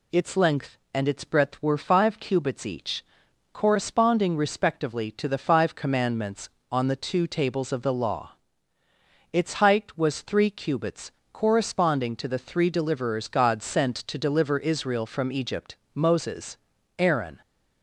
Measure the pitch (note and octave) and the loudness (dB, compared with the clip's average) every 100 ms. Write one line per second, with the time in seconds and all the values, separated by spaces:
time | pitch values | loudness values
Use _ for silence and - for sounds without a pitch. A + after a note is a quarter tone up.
0 | _ F3 - F#3+ E3+ C#3+ - _ _ C3+ | _ -2 0 2 2 2 -4 _ _ -2
1 | C#3 C#3 - D3+ C#3+ - D3+ D3 - F#3 | -2 -2 0 2 2 0 -2 -2 2 4
2 | A3 G#3+ - F3+ C#3 B2 A2 E2+ - - | 4 -2 -2 0 0 -6 -8 -8 -8 -10
3 | _ _ _ _ _ - G#3+ G#3 - - | _ _ _ _ _ -2 2 2 0 2
4 | A3+ A3+ F#3+ D#3+ D3 - F3 - C3 A#2 | 2 4 2 0 -2 0 -2 0 -6 -4
5 | A2 - C#3+ C3+ - E3 D#3+ - C#3+ C3 | -6 -6 -4 -4 2 4 4 -2 -2 0
6 | B2 A#2 G#2 G2 - _ _ B2+ C3 C3+ | 0 -2 -4 -8 -18 _ _ -2 0 -2
7 | - F#3 E3+ - C3+ C3+ C3 C3 C3+ B2+ | -2 -2 -2 -2 -2 -2 -4 -4 -2 -2
8 | A#2 E2 D2+ _ _ _ _ _ _ _ | -2 -4 -8 _ _ _ _ _ _ _
9 | _ _ _ E3+ F3 - G3+ G#3 - - | _ _ _ -4 -2 4 4 4 0 -2
10 | D#3 - - G#3 G#3 - - B2+ G#2 - | -2 -2 -2 2 2 0 -4 -2 -4 -8
11 | - _ _ - A3 A3+ G#3+ - E3+ C#3+ | -18 _ _ -2 2 2 0 0 2 2
12 | A#2+ A#2 C3 B2+ - F3 F3 E3+ D#3 C#3+ | -2 -4 -6 -6 -4 0 0 0 -2 -2
13 | B2 A2 - C#3 B2 A2 - E3+ C3 A#2 | -2 -4 -2 2 2 2 -2 0 0 -2
14 | - C#3+ D3 D3+ C#3+ C#3+ D#3 D#3 C3 A#2+ | -10 -4 0 0 0 0 0 -2 -2 -4
15 | A2+ - C3 C3+ B2 F2+ - - _ C#3 | -4 -4 -2 -4 -4 -6 -8 -20 _ 0
16 | E3 E3+ - E2+ - - _ _ _ - | 2 2 0 -10 -12 -18 _ _ _ 0
17 | F3+ C3+ E2+ C#2 _ _ _ _ | 2 2 -2 -12 _ _ _ _